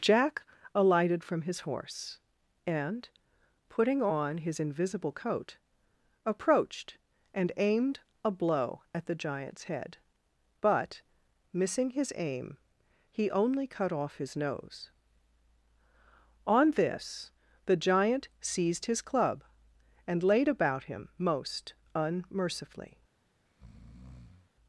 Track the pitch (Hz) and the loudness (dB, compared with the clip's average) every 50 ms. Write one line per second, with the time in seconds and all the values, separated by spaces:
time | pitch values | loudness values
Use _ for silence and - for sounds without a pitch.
0 | - - 208 233 262 302 - - - _ - _ - - _ 202 196 190 180 170 | 6 6 6 6 4 2 -2 -6 -14 _ -20 _ -20 -2 _ 4 6 6 6 6
1 | 175 170 175 170 - - 185 165 147 175 175 - - 156 131 - - - - - | 6 4 2 -2 -2 -4 -4 -4 -2 -4 -6 -6 -4 -6 -6 -6 -6 -10 -12 -12
2 | - - - _ _ _ _ _ _ _ _ _ _ 180 165 151 139 151 208 247 | -12 -14 -16 _ _ _ _ _ _ _ _ _ _ -2 -2 0 -2 -2 -4 -6
3 | - - _ _ _ _ _ _ _ _ _ _ _ _ - - 226 247 277 277 | -10 -14 _ _ _ _ _ _ _ _ _ _ _ _ 0 2 2 2 4 2
4 | 240 196 160 151 147 143 156 170 156 170 156 - 156 151 139 147 180 190 220 185 | 2 2 2 2 0 -2 -2 -4 -4 -4 -2 -2 -2 -2 0 -2 -2 -2 -2 -4
5 | - 147 - - - 240 185 - - - - _ _ _ _ _ _ _ _ _ | -4 -4 -6 -4 -4 -4 -4 -4 -4 -8 -18 _ _ _ _ _ _ _ _ _
6 | _ _ _ _ _ 226 214 - - 320 302 208 - - - - - - - _ | _ _ _ _ _ -4 -4 0 4 4 6 4 4 0 -6 -14 -14 -16 -18 _
7 | _ _ _ _ _ _ - 202 180 175 - - 202 208 214 226 247 269 269 - | _ _ _ _ _ _ -2 0 0 0 2 2 2 2 4 2 2 0 -2 -4
8 | _ _ _ _ - 220 190 180 180 165 160 143 123 - - - _ _ - 170 | _ _ _ _ -4 -4 -2 0 0 2 2 2 0 -2 -4 -12 _ _ -8 -8
9 | - - 170 160 - 156 139 139 135 127 - - - - 165 127 - - - _ | -4 -4 -6 -4 -4 -6 -4 -6 -8 -10 -12 -14 -8 -6 -6 -6 -6 -10 -14 _
10 | _ _ _ _ _ _ _ _ _ _ _ _ - 214 190 131 - - - - | _ _ _ _ _ _ _ _ _ _ _ _ 2 4 4 4 0 -4 -12 -20
11 | _ _ _ _ _ _ _ _ _ _ - 175 185 185 - - 254 262 247 277 | _ _ _ _ _ _ _ _ _ _ -2 0 0 0 2 0 -2 0 0 -2
12 | 277 - - - 175 147 131 127 - - 143 _ _ _ _ _ _ _ _ _ | -4 -4 -4 -6 -4 -4 -4 -6 -8 -10 -14 _ _ _ _ _ _ _ _ _
13 | _ _ _ - 214 - - 190 208 247 269 269 269 254 - - 202 180 175 147 | _ _ _ -2 -2 0 2 2 2 2 0 -2 -4 -6 -4 -4 -2 -2 0 -2
14 | 143 143 - - 143 127 - 147 147 143 123 - - - - - - - _ _ | -4 -6 -6 -8 -8 -6 -4 -4 -2 -2 -4 -6 -10 -14 -18 -18 -20 -20 _ _
15 | _ _ _ _ _ _ _ _ _ _ _ _ _ _ _ _ _ _ _ _ | _ _ _ _ _ _ _ _ _ _ _ _ _ _ _ _ _ _ _ _
16 | _ _ _ - _ _ _ _ _ 196 208 247 302 320 302 - 170 131 - - | _ _ _ -20 _ _ _ _ _ 4 4 6 6 6 4 4 2 2 0 -4
17 | - - - - - - _ _ _ _ _ _ _ - 190 165 - 185 185 190 | -8 -12 -14 -14 -16 -18 _ _ _ _ _ _ _ 2 2 2 4 4 4 4
18 | 196 220 247 269 - - _ _ - - - 190 175 170 175 - - - 233 - | 4 4 2 0 -4 -10 _ _ -8 -6 -2 0 0 0 0 -2 -2 -4 -4 -4
19 | - - - 254 202 139 104 139 - _ _ _ _ _ _ _ _ _ _ _ | -4 -2 0 2 2 2 0 -4 -10 _ _ _ _ _ _ _ _ _ _ _
20 | _ - 175 170 175 190 208 233 285 302 269 - 170 143 135 135 - - 113 - | _ -2 -2 2 4 4 4 6 4 2 2 2 0 0 0 -2 -6 -10 -10 -10
21 | - - _ - 180 175 156 131 - - - - _ - - _ _ _ _ 160 | -10 -14 _ -2 0 0 0 0 -4 -8 -10 -10 _ -16 -20 _ _ _ _ -2
22 | 156 156 170 180 175 - - 190 185 170 - - 160 - - - - - - _ | -2 0 -2 -4 -6 -6 -4 -4 -2 -2 -4 -8 -12 -12 -14 -14 -14 -16 -20 _
23 | _ _ _ _ _ _ _ _ _ _ _ _ - 58 57 - 57 57 57 60 | _ _ _ _ _ _ _ _ _ _ _ _ -20 -20 -20 -20 -20 -20 -20 -20
24 | 64 64 64 62 60 58 90 - _ _ _ _ _ | -18 -18 -18 -20 -20 -20 -20 -20 _ _ _ _ _